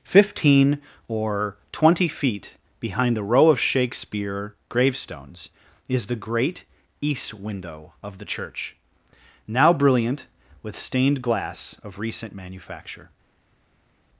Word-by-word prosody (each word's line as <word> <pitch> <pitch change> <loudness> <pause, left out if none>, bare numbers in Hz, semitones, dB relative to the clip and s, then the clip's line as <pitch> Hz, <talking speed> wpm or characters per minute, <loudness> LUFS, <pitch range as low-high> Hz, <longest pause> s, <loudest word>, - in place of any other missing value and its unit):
Fifteen 145 -8 +5 0.3
or 105 -2 -3
twenty 165 +3 +4
feet 120 - -4 0.2
behind 125 -2 0
the 105 - -3
row 125 +9 +6
of 145 - +4
Shakespeare 105 -5 -1 0.2
gravestones 125 - -2 0.4
is 125 -5 -1
the 120 - -2
great 115 - -2 0.4
east 145 -6 -1
window 95 -7 -10
of 100 -2 -11
the - - -13
church, - - -6 0.7
now 140 +10 +6
brilliant 135 -2 +2 0.4
with - - -9
stained 130 +1 +1
glass 120 -2 -3
of 100 -1 -13
recent 115 0 -5
manufacture. 95 -1 -13
120 Hz, 110 wpm, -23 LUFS, 105-140 Hz, 0.7 s, row